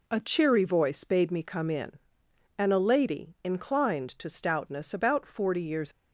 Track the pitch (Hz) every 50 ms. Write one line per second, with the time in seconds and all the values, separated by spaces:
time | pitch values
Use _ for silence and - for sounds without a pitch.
0 | _ _ 233 220 220 - - - 311 285 247 214 185 185 185 170 151 135 147 -
1 | - _ 190 185 180 170 175 170 160 - - 175 160 160 160 143 104 - - -
2 | _ _ _ _ _ _ _ _ _ _ _ - 202 196 190 190 185 214 254 294
3 | 277 - 151 - - 160 175 _ - 180 185 180 - - 277 285 285 233 175 139
4 | 131 127 - _ - 160 - - - 175 160 151 - - 139 143 151 - - 185
5 | - 240 294 285 - - - - 202 190 180 175 170 156 156 160 156 - - _
6 | _ _